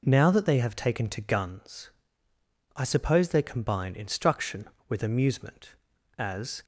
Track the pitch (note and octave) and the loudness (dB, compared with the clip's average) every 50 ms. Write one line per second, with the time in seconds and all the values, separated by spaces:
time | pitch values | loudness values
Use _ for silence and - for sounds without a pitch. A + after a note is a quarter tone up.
0 | - C#3 C3 C3+ D3 F3 F#3 G#3+ G3+ - D3 C3 A#2+ A2+ - - - B2 A2+ - | 4 6 6 6 6 6 4 4 4 4 2 2 2 -2 -4 -2 -2 -2 0 0
1 | A#2 G#2+ - - G#2 - A2+ G2+ F#2+ F2+ F#2 G2 _ - - - - - _ _ | -4 -4 -4 -8 -2 -2 0 0 0 -4 -10 -14 _ -18 -18 -18 -18 -20 _ _
2 | _ _ _ _ _ _ _ _ _ _ _ _ _ _ _ - C3 - - C#3 | _ _ _ _ _ _ _ _ _ _ _ _ _ _ _ -4 -2 0 0 0
3 | - - D#3 F3 F3+ E3+ - D3+ D3 - - B2 G#2+ - G#2 F#2+ F#2 F#2 F2+ F#2 | 2 4 4 4 4 4 2 0 0 0 -6 -4 -2 0 -2 -2 -2 -6 -8 -10
4 | G#2 F#2+ - - - E3 D3 - - - - G2 G#2 - _ _ _ _ A#2 G2+ | -8 -8 -8 0 0 0 0 0 -6 -8 -8 -10 -14 -16 _ _ _ _ -4 -4
5 | - G#2+ A2+ B2 C3+ C3+ A#2+ - - - - _ - - - _ _ _ _ _ | -2 0 2 2 2 2 0 -2 -10 -16 -18 _ -20 -20 -20 _ _ _ _ _
6 | _ _ _ - A#2 G2 F#2 G2 A#2 - - - - | _ _ _ -6 -6 -4 -4 -6 -8 -8 -10 -12 -12